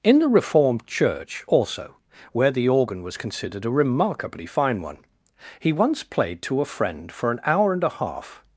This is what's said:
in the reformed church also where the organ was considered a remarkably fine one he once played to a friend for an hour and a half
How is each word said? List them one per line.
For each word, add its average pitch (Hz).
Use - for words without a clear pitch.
in 254
the 320
reformed 147
church -
also -
where 127
the 127
organ 127
was 90
considered 98
a 117
remarkably 139
fine 127
one 76
he 160
once 233
played 87
to 131
a 143
friend 85
for 120
an 120
hour 190
and 185
a 165
half -